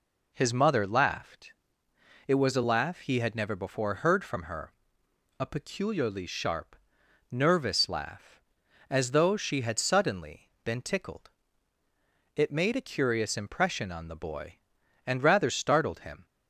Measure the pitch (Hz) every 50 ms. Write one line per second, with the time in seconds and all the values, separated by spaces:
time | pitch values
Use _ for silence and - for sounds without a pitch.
0 | _ _ _ _ _ _ _ - 135 120 120 123 139 156 143 113 101 95 107 127
1 | 143 107 - - - - - _ - - - _ _ _ _ _ _ _ _ _
2 | _ _ - - _ - 135 139 135 131 123 131 120 117 113 113 127 165 180 -
3 | - - 131 120 117 117 104 113 104 98 107 90 98 92 - - 110 104 101 -
4 | - 160 185 202 - - - 92 82 78 85 78 - - _ _ _ _ _ _
5 | _ _ _ _ _ _ _ _ 165 - - 147 _ - - - 196 214 220 175
6 | 127 110 98 98 90 82 - - - - 85 80 76 _ - _ _ _ _ _
7 | _ _ _ _ _ _ 123 123 139 160 180 175 131 104 87 - - - 90 76
8 | 71 76 - - - - - _ _ _ _ _ _ _ _ _ - _ 135 135
9 | 127 123 127 147 165 185 208 208 - - 151 139 120 117 110 - - - 185 196
10 | 196 147 101 90 78 76 76 - _ _ _ _ _ 113 117 127 - - - 185
11 | - - - - _ - _ _ _ _ _ _ _ _ _ _ _ _ _ _
12 | _ _ _ _ _ _ _ - 151 - 147 151 175 220 233 262 - - - -
13 | 139 123 113 113 110 - - - 101 - - - 180 185 - - 117 92 87 82
14 | 82 80 80 80 - 80 78 73 76 80 - _ _ _ _ _ _ _ _ _
15 | _ 127 127 127 131 156 185 208 165 123 - - - - 139 156 147 107 82 -
16 | - 82 71 - - _ _ _ _